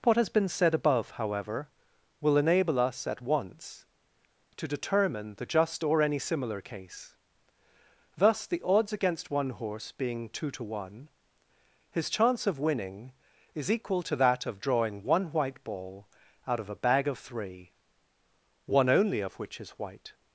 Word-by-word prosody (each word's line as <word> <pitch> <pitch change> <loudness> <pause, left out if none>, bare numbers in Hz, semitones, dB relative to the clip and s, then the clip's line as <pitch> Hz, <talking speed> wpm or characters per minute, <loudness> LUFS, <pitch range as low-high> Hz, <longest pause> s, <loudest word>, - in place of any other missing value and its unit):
What 230 -2 +5
has 235 -5 +3
been 210 -3 +3
said 170 -2 +3
above, 145 -7 +2
however, 110 +5 -3 0.5
will 150 -1 +4
enable 160 -1 +4
us 125 +1 0
at - - -4
once 130 -7 -3 0.7
to - - -5
determine 145 - 0
the - - -6
just 160 0 +2
or 155 -1 +3
any 150 -1 +2
similar 125 -8 -3
case. 95 -4 -13 1.0
Thus 215 +3 +4
the 345 -1 -2
odds 210 +3 +4
against 185 -6 -1
one 140 -2 0
horse 110 -3 -7
being 120 -3 -4
two 150 - -4
to 135 -3 -8
one, 105 +3 -8 0.9
his 165 - -2
chance 235 0 +3
of 175 -8 -1
winning 125 -6 -3 0.4
is 155 +5 -4
equal 205 -5 0
to - - -2
that 125 -1 +4
of 100 - -6
drawing 115 -6 0
one 185 +9 +3
white 145 -5 -2
ball 95 +2 -9 0.4
out 120 -1 +1
of 110 -2 -8
a 105 - -7
bag 135 +3 +3
of 140 -4 -1
three, 95 -8 -10 0.9
one 135 -2 +4
only 195 - +4
of 95 -1 -5
which - - -9
is - - -12
white. - - -11
135 Hz, 160 wpm, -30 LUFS, 110-165 Hz, 1.0 s, What